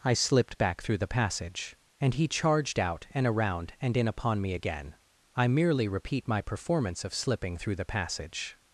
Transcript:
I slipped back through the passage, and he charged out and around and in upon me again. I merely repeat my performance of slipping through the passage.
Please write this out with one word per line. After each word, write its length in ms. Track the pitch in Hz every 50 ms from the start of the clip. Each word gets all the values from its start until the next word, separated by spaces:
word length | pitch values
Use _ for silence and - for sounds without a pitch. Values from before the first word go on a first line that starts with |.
| -
I 100 | 131 120
slipped 440 | - - - 139 127 117 - -
back 240 | _ 110 92 87 -
through 200 | - - 110 92
the 80 | 101
passage, 680 | - - 123 117 90 - - 85 85 92 - - - - _ _ _ _ _
and 140 | 143 131 117
he 140 | 135 165 151
charged 500 | - - - 160 151 151 143 - - -
out 280 | 95 87 82 - - -
and 140 | - 139 131
around 460 | 120 107 110 110 101 90 85 87 - - _
and 160 | - 127 110
in 100 | 127 117
upon 340 | 113 - - - 117 110 101
me 140 | 98 95
again. 420 | 90 87 - 98 80 76 71 73 - _ _ _ _ _ _ _ _
I 120 | 127 123
merely 420 | 123 127 151 170 170 151 127 113 101
repeat 400 | 95 95 - - 143 131 - -
my 120 | 113 101
performance 640 | - - 110 - - - 170 165 123 92 87 - -
of 100 | 95 -
slipping 420 | - - 135 117 - - 92 87
through 220 | 85 - 110 101
the 80 | 87 92
passage. 720 | - - 110 87 - - - 78 - - - - - - _ _ _